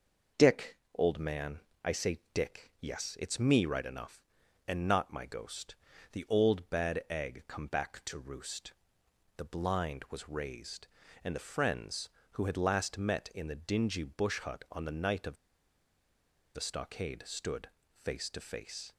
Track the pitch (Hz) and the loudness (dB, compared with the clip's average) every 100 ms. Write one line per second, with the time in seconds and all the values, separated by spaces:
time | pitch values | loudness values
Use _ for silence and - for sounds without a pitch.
0 | _ _ _ - 147 - - - _ - | _ _ _ 10 10 10 -10 -16 _ 4
1 | 85 76 76 76 73 76 _ _ - - | 4 4 -2 -2 -6 -8 _ _ -2 0
2 | 98 82 _ - 80 - - _ 71 69 | 0 -2 _ 0 0 -4 -20 _ -8 -6
3 | - - - - 127 139 82 67 65 65 | -6 -6 -6 2 6 8 6 0 -2 -8
4 | 60 - _ _ _ _ - 90 90 95 | -12 -16 _ _ _ _ -4 -2 4 4
5 | - 69 64 60 55 - - - - - | 2 -8 -8 -8 -8 -12 -14 -18 -20 -20
6 | - 101 - 107 110 98 87 85 85 82 | -10 -10 2 6 6 4 0 0 0 -2
7 | - 80 71 64 - - 73 71 73 - | -4 -4 -4 -8 -12 -8 -2 -2 -2 -10
8 | - 78 65 65 - - - _ _ _ | -10 -10 -10 -10 -10 -10 -12 _ _ _
9 | _ _ _ - 76 87 90 95 82 69 | _ _ _ -12 -6 -2 0 2 0 -4
10 | - 78 - 76 71 60 57 - - - | -10 -12 -6 -4 -4 -8 -12 -14 -16 -20
11 | - - 95 76 - - 135 64 55 - | -20 -10 -6 -6 -4 0 0 0 -6 -8
12 | - _ _ - 98 90 92 98 - - | -10 _ _ -2 0 2 4 4 0 -2
13 | 101 95 - 95 78 73 80 104 113 92 | 0 0 -4 -8 -6 -8 0 2 2 0
14 | 71 - 101 - - 64 - 85 80 78 | -6 0 0 0 -6 -10 -10 -6 -4 -2
15 | 95 104 - 73 _ _ _ _ _ _ | 0 0 -4 -10 _ _ _ _ _ _
16 | _ _ _ _ _ - - - - - | _ _ _ _ _ -8 -6 -4 -6 -4
17 | 85 64 - - - 65 - _ _ _ | -6 -6 -8 -6 -2 -4 -6 _ _ _
18 | - 65 - 85 - 58 55 - - | -4 -4 -6 -8 -8 -10 -8 -12 -12